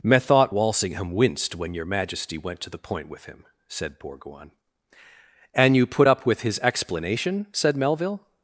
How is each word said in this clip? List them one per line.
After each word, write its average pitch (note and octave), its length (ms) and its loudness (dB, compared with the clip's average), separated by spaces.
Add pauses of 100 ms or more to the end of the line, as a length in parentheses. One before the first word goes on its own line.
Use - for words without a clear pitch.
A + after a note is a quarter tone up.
"Methought C3 500 4
Walsingham G2 600 -2
winced F#2 440 0
when E2+ 180 -6
your E2+ 120 -8
Majesty F2+ 520 -6
went E2+ 240 -10
to - 80 -12
the E2 80 -12
point D#2 320 -8
with - 160 -16
him," C#2 200 -20 (220)
said D2 320 -10
Bourgoin. C#2+ 520 -16 (1000)
"And C3 220 6
you B2+ 100 6
put C#3 220 4
up C3+ 220 4
with A2+ 140 2
his A2 180 -2
explanation?" G#2 920 -2
said D3 240 0
Melville. D#3+ 500 -2 (160)